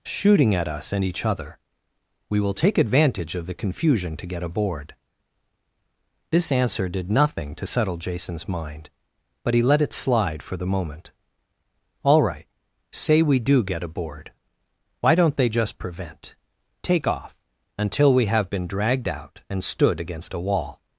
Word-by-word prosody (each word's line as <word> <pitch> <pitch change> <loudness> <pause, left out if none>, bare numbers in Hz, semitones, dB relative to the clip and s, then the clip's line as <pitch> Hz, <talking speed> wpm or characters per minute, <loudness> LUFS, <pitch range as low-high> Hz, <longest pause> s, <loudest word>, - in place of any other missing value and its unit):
"Shooting 150 - +4
at 85 -2 -1
us 75 -1 -4
and 100 -1 -1
each 90 -2 -3
other. - - -4 0.7
We 105 - +1
will 100 -1 -1
take 185 - +2
advantage 115 - +2
of 85 -2 -5
the 90 - -6
confusion 95 - -1
to - - -10
get 90 -1 -7
aboard." 85 -4 -4 1.4
This 170 -2 +3
answer 125 -7 +1
did 90 +1 -5
nothing 105 - +1
to - - -4
settle 100 -8 +1
Jason's 90 0 -4
mind, 80 -4 -7 0.5
but 120 - -1
he 120 - +5
let 145 +5 +4
it 150 - 0
slide 100 - +2
for 95 - -7
the 90 0 -6
moment. 90 -5 -4 0.9
"All 150 +2 +6
right 85 - -3 0.5
say 155 +1 +4
we 145 -4 +3
do 130 0 +3
get 90 -3 -5
aboard. 80 -3 -8 0.7
Why 160 - +5
don't 165 -4 +3
they 130 -3 +3
just 115 -1 -1
prevent 85 -3 -11 0.5
take 175 -6 +1
off - - -3 0.4
until 135 +7 +3
we 125 -3 +4
have 105 -2 0
been 95 -3 -3
dragged 110 +7 -1
out - - -8
and 95 -2 -4
stood - - +3
against 85 +1 -5
a 85 - -4
wall?" 100 +2 -3
100 Hz, 165 wpm, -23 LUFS, 85-130 Hz, 1.4 s, All